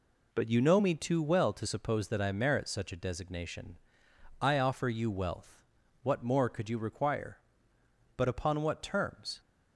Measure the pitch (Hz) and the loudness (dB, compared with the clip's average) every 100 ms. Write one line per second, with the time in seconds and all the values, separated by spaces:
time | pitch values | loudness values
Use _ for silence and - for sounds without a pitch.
0 | _ _ _ - 117 117 143 196 196 160 | _ _ _ -4 2 4 6 6 6 0
1 | - 170 147 180 127 - 110 107 - 110 | 0 0 4 4 2 0 -6 -4 -2 -2
2 | 101 104 98 98 131 135 - - 95 87 | 0 -2 0 0 0 0 -2 -6 -6 -6
3 | 95 85 87 87 85 - 92 90 _ _ | -6 -6 -8 -8 -8 -10 -12 -16 _ _
4 | _ - - - 131 147 131 127 127 113 | _ -20 -20 -2 2 4 2 0 -2 0
5 | 113 95 90 - - - _ _ _ _ | -2 0 -2 -4 -12 -20 _ _ _ _
6 | 123 139 123 135 120 - 107 117 110 - | -2 -2 2 2 2 -2 -4 -4 -4 -2
7 | 147 139 - - _ _ _ _ _ _ | -2 -2 -6 -16 _ _ _ _ _ _
8 | _ - 127 - 151 151 156 - - 202 | _ -2 -2 0 -2 0 0 -2 -4 -2
9 | 156 - - - _ _ _ | -2 -6 -14 -14 _ _ _